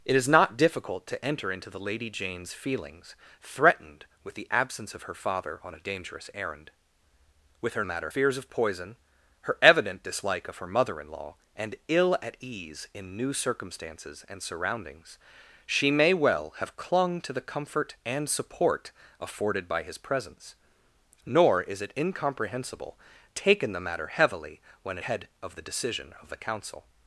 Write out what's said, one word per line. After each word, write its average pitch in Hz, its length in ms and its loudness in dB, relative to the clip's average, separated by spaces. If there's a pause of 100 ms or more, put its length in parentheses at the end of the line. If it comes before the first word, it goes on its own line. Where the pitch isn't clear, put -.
It 131 120 2
is 131 120 4
not 160 300 6
difficult 123 500 2
to - 160 -6
enter 131 280 -2
into 92 180 -8
the 95 100 -12
Lady 110 300 -4
Jane's 92 440 -8
feelings, 87 640 -6 (240)
threatened 107 640 2 (180)
with 98 100 -12
the - 160 -12
absence 117 460 -4
of 101 80 -14
her 92 100 -10
father 92 500 -4
on 90 120 -12
a 78 40 -18
dangerous 90 540 -10
errand. 78 380 -8 (920)
With 117 140 -4
her 107 100 0
matter 85 260 -4
fears 135 300 2
of 135 120 -10
poison, 101 460 -2 (460)
her - 200 -2
evident 127 420 6
dislike 92 440 -4
of - 120 -12
her 92 80 -8
mother 98 340 0
in 76 100 -14
law, 73 240 -12 (180)
and 107 220 -8 (140)
ill 180 340 4
at 113 160 -10
ease 92 540 -12
in 95 240 -10
new 131 160 -2
circumstances 82 960 -6
and 95 120 -12
surroundings, 87 800 -6 (480)
she - 240 4
may 151 220 6
well 98 460 2
have - 180 -6
clung 180 420 2
to - 140 -8
the 127 80 -2
comfort - 540 -4 (100)
and 139 240 -2
support - 640 0 (280)
afforded 98 480 -2
by 82 160 -2
his 80 140 -10
presence; - 580 -6 (720)
nor 123 360 8
is 98 200 -6
it 101 160 -6
incomprehensible 127 1000 -4 (360)
"taken 196 380 4
the 90 80 -2
matter 85 260 -4
heavily" 80 560 2 (220)
when 92 160 -4
had 104 300 -4 (140)
of 92 120 -10
the - 80 -12
decision 98 600 -4
of - 80 -20
the - 60 -12
Council. - 500 -8 (200)